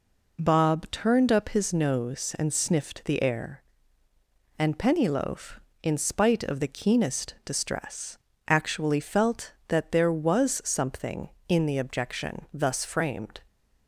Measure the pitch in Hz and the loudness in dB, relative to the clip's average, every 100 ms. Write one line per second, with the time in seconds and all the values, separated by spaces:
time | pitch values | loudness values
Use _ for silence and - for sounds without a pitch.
0 | _ _ _ - 165 160 160 160 - - | _ _ _ -2 4 6 6 2 -4 -4
1 | 220 247 254 214 - 214 190 170 147 127 | 2 4 6 4 2 -2 0 0 2 0
2 | 120 131 - - 156 - - 165 - - | -2 -6 -8 -2 -2 -2 0 0 0 -10
3 | - 147 131 117 - 139 _ _ _ _ | -4 0 0 -2 -8 -14 _ _ _ _
4 | _ _ _ _ _ - 156 151 220 339 | _ _ _ _ _ -2 -2 2 2 4
5 | 208 139 - - - - _ _ 160 151 | 2 0 -4 -6 -12 -20 _ _ -2 0
6 | - - 220 233 - 139 139 - 202 240 | -2 2 2 2 -2 -4 -4 0 2 4
7 | 160 - - - - 143 - - - - | 2 -2 -10 -14 -8 -6 -4 -6 -8 -12
8 | - - _ _ - 156 - - 151 147 | -14 -14 _ _ 2 2 2 -4 0 0
9 | - 202 226 233 - _ - 160 - 165 | 0 2 2 0 -12 _ -2 -2 2 2
10 | 170 160 156 202 269 - - - 135 - | 2 2 2 2 2 -2 -4 -2 -4 -4
11 | 123 - - _ - 170 156 135 131 - | -8 -8 -12 _ 0 2 2 -2 -4 -6
12 | 123 - - - - 143 143 123 - - | -6 -6 -8 -10 -14 -2 -2 -2 -4 -2
13 | 160 98 107 - _ _ _ _ | -2 -4 -10 -16 _ _ _ _